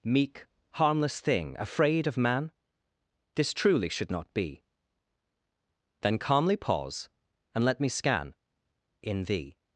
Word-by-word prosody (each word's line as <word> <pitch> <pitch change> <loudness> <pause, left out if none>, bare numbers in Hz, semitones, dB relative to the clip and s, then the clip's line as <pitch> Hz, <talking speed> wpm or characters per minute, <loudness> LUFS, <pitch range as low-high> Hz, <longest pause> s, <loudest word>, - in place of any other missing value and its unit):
Meek, 135 +4 +1 0.2
harmless 150 -3 +2
thing, 75 -7 0
afraid 155 +9 +2
of 150 - -2
man? 125 +5 +2 0.9
This - - +1
truly - - +4
should - - -4
not - - -6
be. - - -4 1.4
Then 105 +2 +2
calmly 145 - +3
pause, 70 - -3 0.5
and 115 - +1
let 130 +2 +2
me 140 - +2
scan 120 - 0 0.7
In 95 -3 -4
thee. 85 -9 -4
130 Hz, 125 wpm, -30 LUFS, 105-150 Hz, 1.4 s, truly